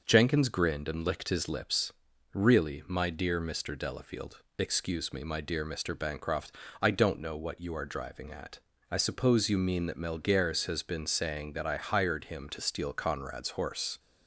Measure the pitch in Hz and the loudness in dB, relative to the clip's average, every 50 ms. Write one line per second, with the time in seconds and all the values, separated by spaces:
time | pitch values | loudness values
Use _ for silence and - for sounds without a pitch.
0 | _ - - 110 117 131 147 147 139 120 - 95 87 82 73 71 73 76 80 80 | _ 8 8 8 8 8 6 4 4 2 2 2 2 2 2 0 -4 -4 -4 0
1 | 82 87 80 - - - 95 85 - - 78 - - - - - - - - _ | 0 0 0 0 -2 -2 0 0 0 -2 -4 -6 -4 -2 -2 -2 -2 -4 -8 _
2 | _ _ _ _ _ _ - 101 98 120 127 104 78 76 71 69 - - 92 90 | _ _ _ _ _ _ -2 4 6 8 8 8 6 2 -4 -8 -6 -2 0 0
3 | 87 87 82 80 92 87 85 85 82 80 78 - - - - 69 76 69 64 67 | 0 0 0 0 0 0 2 0 -2 -2 -4 -4 -6 -6 -6 -4 -4 -6 -6 -8
4 | 67 - - - - - - - _ _ _ - 95 - - - - - 87 80 | -10 -10 -10 -8 -8 -10 -12 -18 _ _ _ -4 -2 0 0 -2 0 -2 -2 -2
5 | 73 - - 65 73 80 78 78 78 73 85 78 78 78 73 - - - 82 73 | -4 -4 -6 -6 -4 -4 -4 -4 -2 -2 -2 -2 -2 -4 -6 -6 -4 -6 -4 -2
6 | 76 76 73 - - - 80 76 - - - - - - - - - 107 104 - | -2 -4 -4 -4 -2 -2 -2 -2 -2 -8 -18 -16 -18 -18 -4 2 2 2 6 6
7 | 117 98 - - 80 80 76 78 80 82 78 - 87 85 82 78 73 71 - 69 | 4 4 4 0 -4 -6 -6 -4 -4 -6 -6 -6 -6 -6 -4 -4 -6 -4 -6 -6
8 | 64 64 - - 65 67 73 73 67 - - - _ _ _ _ _ _ 87 95 | -6 -6 -10 -12 -12 -12 -12 -12 -12 -14 -16 -18 _ _ _ _ _ _ -2 -2
9 | - - 92 - - 127 123 113 104 - 104 95 92 92 90 87 87 85 - - | -2 -2 -2 2 4 6 6 6 4 4 2 2 2 2 2 0 0 -2 -2 -4
10 | 82 82 82 80 - 104 98 95 90 85 80 - - - 85 80 - - 90 80 | -4 -4 -4 -2 2 4 4 4 4 2 0 -2 -2 -2 -4 -4 -4 -4 -4 -4
11 | 78 - - - 87 80 73 76 73 76 73 78 78 78 73 71 - - 110 101 | -2 -2 -2 0 0 -2 -2 -4 -6 -6 -6 -4 -2 -2 -2 -4 -2 0 2 2
12 | 95 87 80 78 - - 82 71 67 - - - - - - - 73 71 - - | 2 2 0 -2 -6 -8 -10 -10 -8 -10 -10 -6 -6 -4 -4 -2 -4 -2 -4 -2
13 | - 85 76 69 67 65 - 62 - - - - 90 - - - - - - - | 0 0 -2 -2 -4 -8 -8 -8 -8 -6 -4 -4 -4 -4 -4 -6 -8 -8 -8 -12
14 | _ _ _ _ _ | _ _ _ _ _